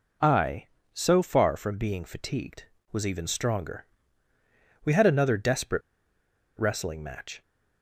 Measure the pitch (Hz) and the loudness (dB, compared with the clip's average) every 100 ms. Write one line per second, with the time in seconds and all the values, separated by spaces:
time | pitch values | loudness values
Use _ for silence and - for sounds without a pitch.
0 | _ _ 151 123 71 71 - _ _ - | _ _ 2 4 2 -4 -14 _ _ -4
1 | - 180 175 139 90 73 104 101 110 92 | 2 2 4 4 4 2 -6 -4 -4 -4
2 | 82 - - 135 - - - _ _ 110 | -8 -12 -6 -6 -6 -16 -20 _ _ -4
3 | 101 87 82 - 123 107 80 - _ _ | -2 -4 -6 -2 -2 -2 -4 -12 _ _
4 | _ _ _ _ _ _ _ _ 147 160 | _ _ _ _ _ _ _ _ 0 4
5 | 214 139 135 104 123 127 - 92 _ _ | 6 6 2 2 0 -2 -2 -6 _ _
6 | _ _ _ _ _ - 107 - 92 78 | _ _ _ _ _ -4 -2 -2 -8 -8
7 | 76 64 - - _ _ _ _ | -12 -14 -16 -18 _ _ _ _